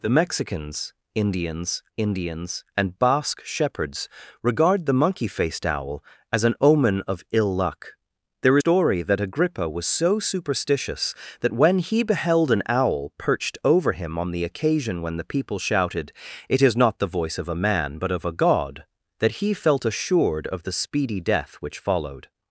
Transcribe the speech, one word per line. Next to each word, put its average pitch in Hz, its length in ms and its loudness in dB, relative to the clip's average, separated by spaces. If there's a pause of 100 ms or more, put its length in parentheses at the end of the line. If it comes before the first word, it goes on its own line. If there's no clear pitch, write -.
The 107 80 -2
Mexicans, 113 840 -2 (200)
Indians 87 720 -2 (120)
Indians 87 680 -4 (120)
and 95 220 -2
Basque 135 460 0
shepherds - 640 -4 (340)
regard 156 440 2
the 139 80 2
monkey 139 340 2
faced - 360 -4
owl 73 380 -4 (300)
as 110 100 0
an 117 180 2
omen 135 460 6
of 95 160 -4 (100)
ill 104 220 2
luck. 90 380 -4 (500)
There 131 160 6
story 143 460 2
that 98 180 2
Agrippa 101 480 -2
was 82 160 -6
so 190 340 0
superstitious - 960 -4 (280)
that - 120 0
when 160 240 4
he 220 260 0
beheld 165 480 2
an 104 140 4
owl 101 540 0
perched - 440 -2
over 151 300 4
him 82 240 -6
on 87 140 -2
the 87 140 -2
occasion 117 580 -2
when 82 140 -4
the 82 140 -6
people 127 280 -2
shouted, 87 520 -2 (380)
"It 127 140 4
is 120 120 6
not 117 220 4
the 90 160 -2
voice 82 240 -2
of 82 120 -6
a 85 120 -2
man, 80 380 0
but 90 120 -2
of 90 140 -2
a 87 80 -2
God!" 85 520 0 (340)
that 110 240 0
he 208 100 0
felt 147 320 2
assured 107 600 0
of 90 160 -6
the 92 100 -6
speedy 117 480 -4
death 85 400 -2
which - 180 -8
followed. 73 500 -4 (220)